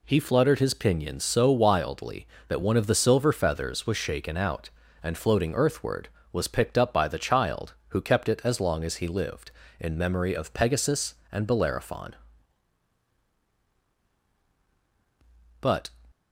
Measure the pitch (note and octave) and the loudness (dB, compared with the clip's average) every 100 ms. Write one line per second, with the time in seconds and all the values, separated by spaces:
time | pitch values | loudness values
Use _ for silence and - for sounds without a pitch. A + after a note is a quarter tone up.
0 | - C3+ - B2 B2+ C#3 C3 - A2 E2+ | 2 0 4 4 4 4 2 2 0 0
1 | D2+ C2+ - A#2+ B2+ B2+ G#2+ G2 B1+ - | -4 -6 -2 2 4 6 6 4 0 -8
2 | A#1 G1+ - - - D2 F#2+ A2+ G#2 G#2 | -10 -12 -16 -20 -6 -2 2 2 2 2
3 | B2 C3 D3 - E2 C#2+ C2 C2 - G#2+ | 4 4 4 2 0 0 -6 -6 -6 -4
4 | - E2+ - E2 G2 C2+ - _ _ _ | -4 -6 -4 -4 -2 -4 -10 _ _ _
5 | D#2+ E2+ A2+ G#2 E2 D#2+ D3+ - - G1+ | -8 -2 0 2 0 0 0 -2 -8 -8
6 | - _ _ F2 - - A#2 - B2 - | -10 _ _ -6 -2 -2 0 2 2 2
7 | D2+ D#2 - C3 G2 G1+ - - _ G2 | 0 -2 0 0 0 -4 -10 -18 _ -6
8 | - B2 - G#2+ A#2+ A#2+ F2+ D#2+ E2 - | 2 2 2 -2 -2 0 0 -2 -4 -4
9 | F2 F#2 D#2 - - - - - E2 D#2+ | -4 -2 -4 -8 -20 -20 -20 -8 -6 -2
10 | F2+ F2+ F2+ E2+ - - A#2+ C3+ - D3 | -2 0 -2 -4 -6 0 0 2 -2 -2
11 | - - _ G2+ G#2+ A#2 D#2 B1+ - - | -6 -12 _ -6 -2 0 0 -2 -8 -12
12 | - - - _ _ _ _ _ _ _ | -12 -18 -20 _ _ _ _ _ _ _
13 | _ _ _ _ _ _ _ _ _ _ | _ _ _ _ _ _ _ _ _ _
14 | _ _ _ _ _ _ _ _ _ _ | _ _ _ _ _ _ _ _ _ _
15 | _ _ _ _ _ _ B2+ F2+ - _ | _ _ _ _ _ _ -2 -2 -4 _
16 | - _ _ | -20 _ _